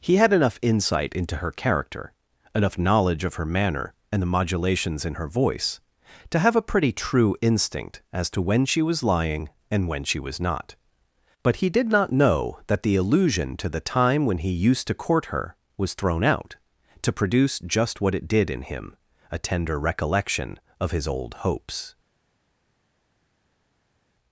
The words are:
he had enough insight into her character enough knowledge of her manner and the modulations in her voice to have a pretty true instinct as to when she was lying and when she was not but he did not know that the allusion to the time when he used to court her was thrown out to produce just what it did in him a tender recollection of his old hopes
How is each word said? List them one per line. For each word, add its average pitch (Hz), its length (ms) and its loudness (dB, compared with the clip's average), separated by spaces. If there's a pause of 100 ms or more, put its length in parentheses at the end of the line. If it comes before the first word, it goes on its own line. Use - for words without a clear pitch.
he 175 120 4
had 208 180 6
enough 147 300 4
insight 95 500 2
into 87 240 -2
her 82 140 -4
character - 600 -4 (440)
enough 101 220 2
knowledge 90 460 2
of 87 120 -4
her 82 100 -4
manner 82 480 -2 (180)
and 104 80 2
the 90 140 0
modulations 90 720 0
in 80 80 -4
her 78 140 -6
voice 90 520 -2 (520)
to 170 80 0
have 220 160 4
a 233 60 4
pretty 156 300 0
true 113 480 2
instinct 104 640 0 (100)
as 90 200 -4
to 101 100 -2
when 107 240 2
she 160 160 0
was 160 220 -2
lying 82 460 0 (200)
and 98 180 0
when 73 160 -4
she - 160 -6
was 67 200 -8
not 87 360 -4 (680)
but 123 140 2
he 185 120 0
did 226 200 2
not 208 220 2
know 85 540 2
that 104 160 0
the 101 140 2
allusion 95 600 2
to - 140 -6
the 80 100 -4
time 127 460 2
when 95 140 0
he 90 100 -2
used 95 380 2
to - 80 -2
court 165 300 0
her - 300 -6 (220)
was 98 160 -2
thrown 87 300 0
out - 320 -2 (480)
to - 80 2
produce 123 480 2
just - 420 -2
what 98 140 2
it 78 120 -6
did 104 220 2
in 65 140 -6
him 53 320 -10 (360)
a 85 60 -6
tender 80 420 -2
recollection 78 800 -2 (200)
of 92 100 -2
his 78 180 -4
old 65 280 -6
hopes - 580 -6 (2500)